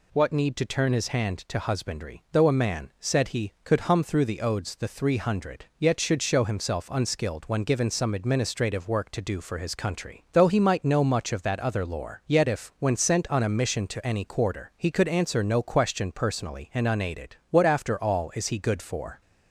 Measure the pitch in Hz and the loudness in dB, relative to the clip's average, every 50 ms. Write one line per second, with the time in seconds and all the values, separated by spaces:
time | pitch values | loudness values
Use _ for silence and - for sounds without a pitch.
0 | _ _ - 143 151 147 156 147 143 143 127 - 127 - - 135 135 135 123 117 | _ _ 2 2 2 4 2 0 0 0 0 -2 -4 -2 0 0 2 2 2 0
1 | - - - 123 113 101 92 - - - - 113 - - 107 95 - - 85 76 | 0 0 -2 0 0 0 -2 -4 -8 -6 -6 -4 -2 -2 -2 -2 -2 -8 -8 -8
2 | 78 71 117 - _ _ - 156 160 156 139 131 123 107 87 78 67 - _ _ | -10 -12 -14 -18 _ _ 4 4 6 6 6 4 2 0 -2 -4 -8 -12 _ _
3 | - - - 147 131 - - 123 110 98 _ _ _ - 156 143 - - 175 175 | -6 0 2 2 0 0 -2 -4 -4 -4 _ _ _ 2 2 2 4 2 2 2
4 | 156 - - 151 143 110 107 - - 117 110 101 90 - - _ 117 104 - - | 2 2 2 2 2 2 0 -2 -2 -2 -2 -2 -4 -8 -8 _ -8 -8 -6 -2
5 | 139 139 135 113 - 120 107 92 - 73 67 - - _ _ _ 151 160 170 - | 0 0 0 0 0 -2 -2 -2 -4 -8 -14 -16 -20 _ _ _ 2 2 2 2
6 | - - 165 139 - - - 135 117 101 107 98 - - 104 87 - - - 135 | 0 0 0 0 0 2 2 2 2 2 0 -4 -2 -2 -2 -4 -4 -4 -2 -2
7 | 123 - - - - 98 80 78 - - 113 107 104 - 139 120 123 110 - - | -2 -2 -2 -4 -4 -4 -4 -6 -6 -4 -2 -2 0 0 0 0 0 -2 0 -2
8 | 127 113 104 98 92 123 131 135 113 - - - 123 110 95 95 85 107 113 107 | -2 -2 -2 -2 0 0 0 0 0 -2 -2 -2 -2 0 0 -4 -4 -2 -2 -2
9 | 95 - - - 95 - 101 90 - - 92 87 90 - - - - 107 87 - | -2 -4 -8 -8 -4 -4 -6 -6 -6 -8 -8 -6 -6 -8 -8 -6 -6 -6 -6 -6
10 | - - - - _ _ - 170 180 180 190 208 196 190 185 - - 139 143 147 | -12 -16 -18 -20 _ _ 6 6 6 6 6 4 4 4 2 2 2 2 2 4
11 | 143 135 131 117 - - 117 95 - 104 98 98 - 131 113 107 92 85 85 76 | 4 4 2 0 0 -2 -6 -2 -2 -2 -2 -2 -4 -2 -2 -2 -4 -2 -4 -6
12 | 64 57 73 - _ - 143 156 156 135 107 - - - _ _ 139 135 123 - | -8 -8 -12 -16 _ 2 2 4 4 2 0 -4 -8 -16 _ _ 0 0 0 2
13 | - - 170 175 170 - 151 131 113 107 104 110 127 - - 117 101 - - - | 2 2 2 2 2 0 0 0 2 2 2 0 0 0 0 -2 -4 -4 -6 -6
14 | - 127 113 104 92 _ - - 120 98 87 - - - _ _ - 170 - - | -4 -2 -2 -2 -4 _ -2 0 0 0 0 -6 -12 -16 _ _ -2 0 2 2
15 | 185 156 160 175 185 - - 120 101 101 113 120 - - - 147 127 - - - | 2 2 2 0 0 0 0 0 0 2 2 0 0 2 2 2 2 2 -2 -4
16 | 101 90 - - 123 107 - - - 82 71 69 90 _ - 123 120 117 110 104 | -6 -6 -4 -2 -2 -2 -2 -4 -8 -10 -10 -12 -14 _ -4 0 0 2 2 0
17 | 95 87 80 71 67 - - _ _ _ - 165 180 160 151 139 - - 110 - | -2 -4 -6 -8 -12 -16 -18 _ _ _ 4 4 6 6 2 2 0 -2 -4 0
18 | 107 107 98 90 82 78 - 113 - - 120 101 - 117 104 87 - - - 80 | 0 0 2 0 0 -4 -6 -6 -4 -4 -4 -2 0 -2 -2 -2 -4 -8 -8 -8
19 | 64 53 - _ _ _ _ _ _ _ | -8 -10 -14 _ _ _ _ _ _ _